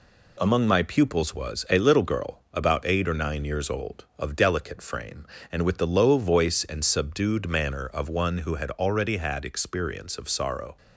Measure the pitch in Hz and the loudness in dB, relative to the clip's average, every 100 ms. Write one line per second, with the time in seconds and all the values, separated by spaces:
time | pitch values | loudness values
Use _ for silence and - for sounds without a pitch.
0 | _ _ _ - 95 120 113 92 85 - | _ _ _ 0 2 4 4 4 2 2
1 | 135 85 76 - 64 55 - 92 123 151 | 2 2 -2 -4 -8 -8 2 4 6 6
2 | 82 65 - - _ 80 78 78 - 95 | 4 -2 -4 -12 _ -2 2 2 2 0
3 | 85 78 76 76 73 73 71 64 57 - | 0 -2 -2 -4 -2 -4 -4 -6 -6 -12
4 | - - 78 73 95 80 - - - 60 | -20 -8 -6 4 4 4 -4 -12 -8 -10
5 | 53 - 76 - - 82 85 92 85 90 | -10 -16 -18 -20 -8 0 0 0 0 4
6 | 120 139 92 85 82 - - 76 76 - | 4 4 4 4 4 0 -4 -2 0 0
7 | 71 85 104 110 87 80 73 67 65 78 | -2 -2 -2 -2 -2 -2 -2 -6 -8 -6
8 | 73 82 87 87 78 76 76 - 92 107 | -4 -2 -2 -2 -4 -4 -4 -2 0 0
9 | 107 101 78 71 64 - - 90 85 - | -2 -2 -4 -6 -6 -8 -6 -4 -4 -6
10 | - - - - 67 64 58 - _ | -10 -10 -6 -4 -2 -4 -10 -16 _